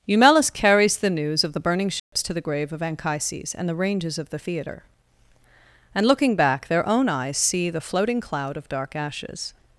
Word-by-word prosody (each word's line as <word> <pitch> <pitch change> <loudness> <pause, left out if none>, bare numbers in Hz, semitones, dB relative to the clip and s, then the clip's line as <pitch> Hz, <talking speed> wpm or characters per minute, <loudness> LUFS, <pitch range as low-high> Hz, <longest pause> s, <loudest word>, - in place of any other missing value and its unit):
Eumelus 270 +8 +7
carries 205 -1 +5
the 205 - 0
news 155 -3 +1
of 170 -4 -5
the - - -4
burning 180 +3 -1
ships 170 - -3
to 185 - -5
the 170 - -5
grave 150 0 -4
of 160 - -9
Anchises 155 -2 -4
and 175 +1 -5
the 165 - -4
ranges 185 -3 -2
of 160 -3 -8
the 150 - -8
theatre; 160 -3 -8 1.1
and 195 +3 +1
looking 270 -3 +4
back, 135 -5 +2
their 170 +3 +1
own 245 +5 +3
eyes 135 - -3
see 175 +3 +2
the 160 -1 -5
floating 205 +10 -1
cloud 145 -8 -6
of 150 -2 -12
dark 135 +1 -7
ashes. 150 -3 -7
170 Hz, 195 wpm, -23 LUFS, 150-200 Hz, 1.1 s, Eumelus